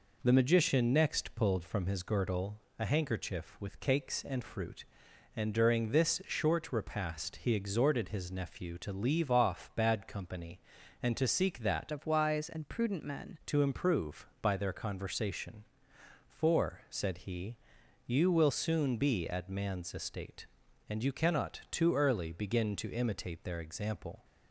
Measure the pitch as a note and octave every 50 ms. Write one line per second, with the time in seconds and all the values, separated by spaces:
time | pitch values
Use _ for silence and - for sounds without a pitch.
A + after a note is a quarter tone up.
0 | _ _ _ _ - A#2+ B2 C3 B2+ C3 E3 F3+ - - - C3 A#2+ A#2+ C3 D3+
1 | D#3+ C#3+ - - - - - - A2+ G2+ F#2 F2+ E2+ - - G#2 F2+ F#2+ G2+ F#2
2 | - - A2 G2+ F#2+ F#2+ F#2 F2+ F#2 G#2 G#2 G#2+ _ _ _ - A2 F#2 C#3+ D#3
3 | D#3 - A#2 G2 - - G2 E2+ - - - - G2+ F#2+ - - - - C3 C#3+
4 | - - - - - - C3+ B2+ A#2 - - G2+ F2 F#2+ G2+ - - - - -
5 | - - - - - - - A2+ G#2+ G#2+ G2+ A2+ A2+ A#2 A#2 A2+ A2+ G#2+ A#2 D#3
6 | E3+ - - - - - - - - D#3 E3 E3 - - - A2 - - - G#2+
7 | F#2+ E2 D2 - - - - - - B2 A2+ G2+ G2 G2+ G2 A2 C3 D3+ C#3+ B2
8 | G2 - G#2+ G2 F2+ F2 F#2 F#2 F2+ - - - F2+ E2+ E2+ E2 - G#2 F#2+ F#2+
9 | G#2+ B2+ D3+ E3+ D#3+ A#2+ B2 B2 A#2 G2 E2 - - - _ - A2 A2+ A2+ G#2+
10 | F#2+ - - G2+ F#2 - F#2 F2 E2+ E2 E2+ - _ - - - - - - _
11 | - B2 A2+ - C3 A#2 - - F#3 F#3+ - - A2+ G#2 F2 - - - D3+ C#3+
12 | - D#3 D#3 D#3 D#3 D#3 D3+ D3+ D#3 - - D#3+ D3+ _ - - A#3 A3 G3+ -
13 | - D3 C#3+ C#3 - - D#3 - - - - C#3+ C#3+ C#3 C3 - - F3+ E3+ A2
14 | D#2+ D2+ - - - - _ _ - G#2+ G2 F#2+ G2+ F#2+ F2 - - G#2+ G2 F#2
15 | G2 F#2+ - - A2+ G2+ F2+ - - - - G#2+ G#2+ _ _ _ _ _ - -
16 | - - - - _ _ - - - D#3+ E3+ C#3 F#2 D#2+ - - - _ - -
17 | - G2 E2+ - - G2+ F2+ F2 F2+ G#2+ A#2+ _ - - - - - - _ _
18 | _ - A#2+ C3+ E3+ F#3 F3 E3 D#3+ D3 - - - - D#3+ D#3+ D3 C3+ B2 A2
19 | C3+ C#3+ B2 F#2 E2 - E2+ F#2 F2+ F#2 G2 G2 G2+ G2 F#2+ F2+ F2 - - F2
20 | - - - F#2 D2+ - - - - - _ _ _ - - _ _ - G#2+ A2
21 | A2+ C3+ B2+ - D#3+ E3+ F3 C#3 G2 D#2 - - - _ - - E3 E3+ C3 C3+
22 | D3 C#3 A#2+ F#2+ E2 E2 E2 - G#2+ G2 A#2 A#2 A2 G#2+ G#2 - - G#2 - A#2
23 | B2 A#2 G2+ - - F2+ E2+ D#2+ _ F2 F2 E2+ E2 D#2+ - - G#2 G#2+ G#2+ -
24 | - E2 - - _ _ _ _ _ _